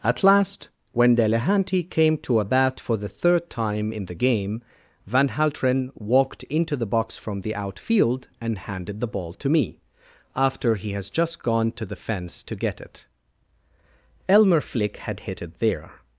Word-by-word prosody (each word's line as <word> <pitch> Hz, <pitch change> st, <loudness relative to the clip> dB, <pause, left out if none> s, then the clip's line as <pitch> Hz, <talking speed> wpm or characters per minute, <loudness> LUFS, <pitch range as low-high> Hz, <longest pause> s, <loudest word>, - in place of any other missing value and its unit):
At -, -, 0 dB
last, 195 Hz, 0 st, +5 dB, 0.2 s
when 120 Hz, 0 st, +5 dB
Delehanty 175 Hz, -, +2 dB
came 155 Hz, -2 st, +3 dB
to 120 Hz, -3 st, +1 dB
a 105 Hz, -, 0 dB
bat 130 Hz, +4 st, +2 dB
for 115 Hz, -, -1 dB
the 105 Hz, 0 st, -5 dB
third 170 Hz, -, +1 dB
time 105 Hz, -2 st, -2 dB
in 105 Hz, -3 st, -5 dB
the 90 Hz, -, -9 dB
game, 110 Hz, -1 st, 0 dB, 0.4 s
Van 130 Hz, +6 st, +3 dB
Haltren 135 Hz, -4 st, 0 dB
walked 130 Hz, +5 st, +1 dB
into 155 Hz, 0 st, -1 dB
the 120 Hz, -4 st, -2 dB
box 115 Hz, +1 st, -1 dB
from 100 Hz, -2 st, -6 dB
the 110 Hz, +3 st, -4 dB
outfield 115 Hz, -, 0 dB
and 115 Hz, -2 st, -3 dB
handed 100 Hz, +1 st, -7 dB
the 120 Hz, -, 0 dB
ball 90 Hz, -6 st, -6 dB
to 135 Hz, +8 st, -3 dB
me, 150 Hz, -, +1 dB, 0.6 s
after 135 Hz, -3 st, +2 dB
he 105 Hz, 0 st, -5 dB
has 100 Hz, -1 st, -3 dB
just 165 Hz, +6 st, -1 dB
gone 115 Hz, -1 st, +1 dB
to 115 Hz, -1 st, -6 dB
the -, -, -7 dB
fence 90 Hz, -6 st, -5 dB
to -, -, -6 dB
get -, -, -3 dB
it. -, -, -14 dB, 1.2 s
Elmer 190 Hz, -5 st, +6 dB
Flick 105 Hz, -7 st, -3 dB
had -, -, -6 dB
hit -, -, -7 dB
it -, -, -10 dB
there. -, -, -1 dB
120 Hz, 175 wpm, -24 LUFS, 105-150 Hz, 1.2 s, Elmer